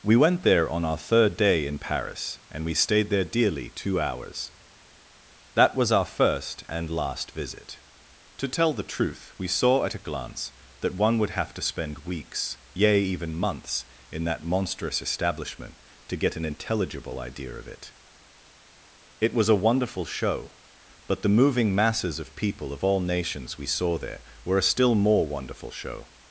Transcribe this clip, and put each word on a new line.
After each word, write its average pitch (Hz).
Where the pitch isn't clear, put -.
We 107
went 170
there 90
on 82
our 80
third 110
day 87
in 73
Paris -
and 78
we 82
stayed 107
there 98
dearly 80
two 92
hours. 64
That 123
was 123
our 98
first 80
and 82
last 73
visit. -
To 139
tell 160
the 110
truth, -
we 92
saw 127
at 95
a -
glance 65
that 87
one 110
would 101
have 85
to 90
spend 76
weeks -
yea, 104
even 85
months 85
in 82
that 80
monstrous 87
establishment 80
to -
get 87
an 82
intelligible 73
idea 62
of 57
it. -
It 110
was 110
a 101
wonderful 117
show, 76
but -
the 104
moving 120
masses 101
of 76
people 76
of 69
all 98
nations 90
we 71
saw 85
there 58
were 92
a 95
still 127
more 101
wonderful 67
show. 55